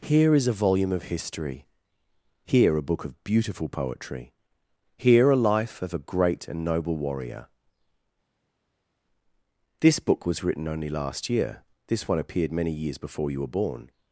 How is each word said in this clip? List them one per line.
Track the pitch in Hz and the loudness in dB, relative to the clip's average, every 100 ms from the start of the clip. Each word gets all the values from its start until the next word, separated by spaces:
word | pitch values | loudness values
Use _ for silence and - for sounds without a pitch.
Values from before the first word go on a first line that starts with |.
Here | - 156 156 | 4 4 6
is | 151 123 | 4 2
a | |
volume | 104 104 95 95 | 2 2 4 2
of | 92 | -2
history, | - 82 - - 73 67 _ _ _ _ _ _ _ _ | -4 -6 -6 -6 -6 -8 _ _ _ _ _ _ _ _
here | - 127 98 | 2 4 6
a | 78 | 4
book | 71 82 | 0 -4
of | 67 - | -4 -12
beautiful | - 110 110 - 78 | 0 0 0 -6 -6
poetry, | - 67 62 - 65 64 _ _ _ _ _ _ _ | -4 -6 -6 -10 -12 -12 _ _ _ _ _ _ _
here | 123 120 135 | 6 6 6
a | |
life | 135 110 107 113 - | 4 4 2 -2 -8
of | 92 | -6
a | 85 | -6
great | 73 90 90 87 - | -4 0 2 0 -6
and | 82 | -6
noble | 82 82 80 78 | -2 -2 -2 -4
warrior. | 73 67 62 53 - _ _ _ _ _ _ _ _ _ _ _ _ _ _ _ _ _ _ _ _ _ _ _ | -4 -6 -8 -12 -16 _ _ _ _ _ _ _ _ _ _ _ _ _ _ _ _ _ _ _ _ _ _ _
This | 160 - | 4 4
book | - - 87 | 0 0 0
was | 82 | -2
written | 90 - 78 | -2 -2 -4
only | 78 76 | -6 -4
last | 76 69 - - | -4 -6 -8 -4
year, | 120 64 - _ _ _ | -2 -2 -6 _ _ _
this | 113 - | -6 -2
one | 85 | -4
appeared | 76 90 80 | -2 -2 -2
many | 82 82 | -2 -4
years | 78 78 67 | -4 -6 -8
before | 71 - 73 | -12 -6 -4
you | 69 | -4
were | 67 | -6
born. | 92 101 62 55 _ _ | -4 -4 -6 -16 _ _